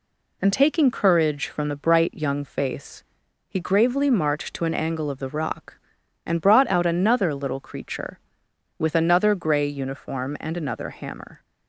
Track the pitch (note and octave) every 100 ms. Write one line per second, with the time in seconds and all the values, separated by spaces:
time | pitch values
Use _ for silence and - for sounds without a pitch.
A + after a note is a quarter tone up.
0 | _ _ _ _ G3 - D4 - C#4 -
1 | G3 F3 D#3 D3 - - D3+ D3 E3 E3
2 | E3 - D3 C#3+ C#3+ - C3+ C3 - -
3 | _ _ _ _ _ F#3 - G3 B3 C4
4 | C#4+ A3 D3+ D3 - - E3 E3 D#3+ D#3+
5 | D3+ C#3 C3 D3 D#3+ - - - _ _
6 | _ _ - E3+ G3 A3+ C4+ F3+ F3 E3+
7 | G3+ A#3+ F#3 C#3+ C3+ C3+ - C#3+ D3 -
8 | - - _ _ _ _ _ _ D#3 E3
9 | E3 F3 G#3 G3 D#3 D3 D3 C#3+ C3+ C3+
10 | - C3 C3 D3 D#3 E3 D3 - - -
11 | C#3 - - C#3+ _ _